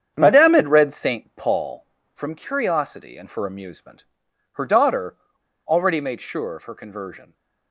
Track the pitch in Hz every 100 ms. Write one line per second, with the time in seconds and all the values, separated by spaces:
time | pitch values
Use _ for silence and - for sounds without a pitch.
0 | _ - 143 262 320 330 147 151 147 -
1 | 135 117 _ - 123 92 71 62 _ _
2 | _ _ 147 156 - 277 214 160 143 -
3 | 64 65 95 - 98 98 95 85 - -
4 | _ _ _ _ _ - 131 214 277 117
5 | 92 _ _ _ _ _ - 170 185 160
6 | 143 120 - 165 104 80 - 113 110 101
7 | 95 - 85 _ _ _ _